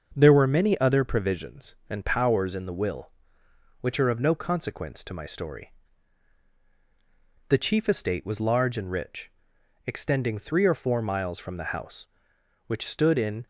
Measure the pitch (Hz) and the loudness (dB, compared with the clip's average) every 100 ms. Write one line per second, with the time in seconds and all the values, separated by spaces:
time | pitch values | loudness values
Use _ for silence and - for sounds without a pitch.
0 | _ 139 147 143 135 147 208 196 131 139 | _ 6 8 10 6 2 2 2 4 2
1 | 127 117 95 90 65 139 - - _ 101 | 2 0 0 -2 -6 -16 -20 -20 _ -8
2 | - 117 123 107 95 92 92 87 101 67 | -4 0 2 2 0 -4 -6 -2 -2 -4
3 | - _ _ _ _ _ _ _ 127 - | -12 _ _ _ _ _ _ _ -6 0
4 | 131 117 143 165 - 175 - - 78 - | 0 2 0 0 -2 -4 -4 -8 -10 -10
5 | - 87 76 - 82 64 - - _ _ | -12 -10 -10 -8 -8 -8 -16 -20 _ _
6 | _ _ _ _ _ _ _ _ _ _ | _ _ _ _ _ _ _ _ _ _
7 | _ _ _ _ _ 135 - 214 - - | _ _ _ _ _ 0 2 0 2 -2
8 | 101 90 - 107 110 120 127 113 92 90 | -2 -4 -4 -4 0 2 0 -2 -4 -4
9 | - - - _ _ _ _ _ - - | -6 -14 -18 _ _ _ _ _ -12 -8
10 | - 139 120 107 - 170 196 160 127 120 | -2 0 0 -4 -2 2 2 2 0 0
11 | 107 98 92 87 - 90 80 - - - | 0 -2 -4 -6 -10 -8 -6 -8 -8 -16
12 | - _ _ _ _ _ _ 113 - - | -20 _ _ _ _ _ _ -6 -4 2
13 | 156 151 107 107 | 2 4 0 -4